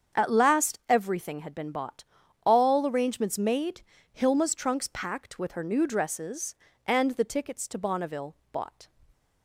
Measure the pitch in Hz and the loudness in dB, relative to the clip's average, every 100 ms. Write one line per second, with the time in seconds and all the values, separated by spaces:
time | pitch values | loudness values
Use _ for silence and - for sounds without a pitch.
0 | _ - - 226 262 302 294 - - 240 | _ -2 2 4 6 4 0 -4 2 2
1 | 196 180 - 151 156 147 151 151 131 - | 2 -6 -4 -10 -10 -10 -8 -6 -8 -12
2 | - _ _ _ - 233 254 277 285 247 | -20 _ _ _ 4 6 6 4 2 0
3 | 254 - 208 208 208 254 330 370 _ _ | 0 -2 -4 0 0 0 -2 -8 _ _
4 | _ - 262 277 320 - 262 262 - - | _ 0 2 4 2 0 -2 -2 -6 -8
5 | 180 247 - - 180 175 165 240 320 214 | -8 -8 -10 -10 -8 -6 -2 0 0 0
6 | 156 - 160 285 - - _ _ - 254 | -2 -4 -8 -8 -10 -12 _ _ 0 2
7 | 262 247 220 - 285 247 - 214 196 185 | 2 0 -2 -2 -6 -12 -10 -6 -4 -4
8 | 170 147 143 - _ 147 - _ - _ | -4 -6 -8 -14 _ -8 -8 _ -20 _
9 | _ _ _ _ | _ _ _ _